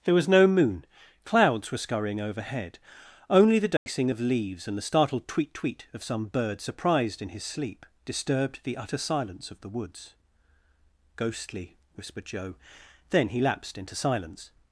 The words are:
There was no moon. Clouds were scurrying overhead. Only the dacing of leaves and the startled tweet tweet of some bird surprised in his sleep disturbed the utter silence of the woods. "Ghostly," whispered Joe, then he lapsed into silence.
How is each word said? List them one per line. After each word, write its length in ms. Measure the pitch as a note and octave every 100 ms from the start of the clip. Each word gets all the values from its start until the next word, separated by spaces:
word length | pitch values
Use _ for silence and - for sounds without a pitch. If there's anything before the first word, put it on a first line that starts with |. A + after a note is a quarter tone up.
There 120 | -
was 120 | F3 F3+
no 200 | F#3+ F#3+
moon. 380 | F#3+ C3 F#2 - _ - _
Clouds 460 | - A3+ F#3+ A2+ -
were 60 | B2
scurrying 420 | - A2+ G#2 G#2
overhead. 600 | G#2 G#2 G#2+ C3 F2 - - - - - -
Only 300 | F#3+ G#3+ A3+
the 80 | G3
dacing 420 | E3 - - B2+
of 120 | A2+
leaves 460 | A#2+ B2+ G2+ F#2 -
and 120 | G2+
the 100 | -
startled 400 | D#3+ D3 B2+ -
tweet 260 | - D3+
tweet 320 | - D3 - -
of 120 | A2+
some 220 | - A2+ G#2+
bird 360 | C3 A2 G2+
surprised 600 | - - F3 D#3+ A#2 -
in 80 | G2
his 140 | G#2
sleep 420 | - - C3+ - - _ -
disturbed 540 | - - C3+ C3+ -
the 140 | - A#2+
utter 200 | A2+ C#3
silence 520 | - D3+ A2 F2+ -
of 100 | -
the 100 | G2+
woods. 440 | A#2 F#2 - - _ _ _ _ _ _ _ _ _ _ -
"Ghostly," 580 | A#2 A2 - G2 F2 _ _ -
whispered 300 | - - -
Joe, 280 | G2 F#2 F2 - - - _ _
then 200 | F3+ A2
he 120 | A#2+
lapsed 340 | C3+ - - F#2+
into 200 | F#2 -
silence. 560 | C#3+ A#2+ E2 F#2 - _ _